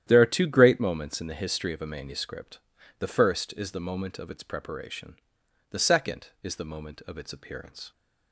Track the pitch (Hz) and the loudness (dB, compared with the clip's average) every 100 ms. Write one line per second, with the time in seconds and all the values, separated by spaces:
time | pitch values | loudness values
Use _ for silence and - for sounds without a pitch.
0 | - 120 117 - 175 135 127 - 98 82 | 8 8 8 4 2 8 8 8 -2 -2
1 | 73 - 82 80 92 - 92 78 78 76 | -6 -8 -8 -6 -4 -4 -4 -6 -8 -8
2 | 69 69 - - - - _ _ - _ | -10 -10 -10 -12 -14 -20 _ _ -20 _
3 | 98 - 107 87 - - 101 90 90 92 | -4 4 4 2 -6 -8 -8 -6 -6 -6
4 | 95 - 87 - - 78 - 73 - - | -6 -8 -12 -14 -10 -10 -8 -10 -10 -12
5 | - - _ _ _ _ _ 98 - 165 | -14 -20 _ _ _ _ _ -2 4 4
6 | - 69 - _ 95 - 78 78 76 73 | 2 -10 -14 _ -10 -8 -8 -8 -10 -14
7 | - 80 71 71 - 65 - - - _ | -12 -12 -12 -16 -14 -14 -14 -18 -18 _
8 | _ _ _ | _ _ _